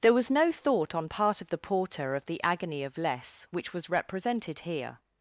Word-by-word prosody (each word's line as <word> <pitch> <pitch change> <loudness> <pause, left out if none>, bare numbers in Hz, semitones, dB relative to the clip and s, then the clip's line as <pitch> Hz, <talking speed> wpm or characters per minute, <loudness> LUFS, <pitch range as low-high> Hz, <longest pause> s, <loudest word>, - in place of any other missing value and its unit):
There 230 0 +10
was 250 +1 +3
no 315 +4 +6
thought 260 - +1
on 165 -1 -2
part 210 +4 +2
of 170 - -13
the 170 - -1
porter 185 -7 -1
of 140 0 -3
the 165 - -4
agony 170 -5 +1
of 140 +2 -8
less 145 -7 -2
which 175 +1 -4
was 175 -2 -6
represented 190 0 -1
here. 170 -2 -5
175 Hz, 210 wpm, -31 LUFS, 160-210 Hz, -, There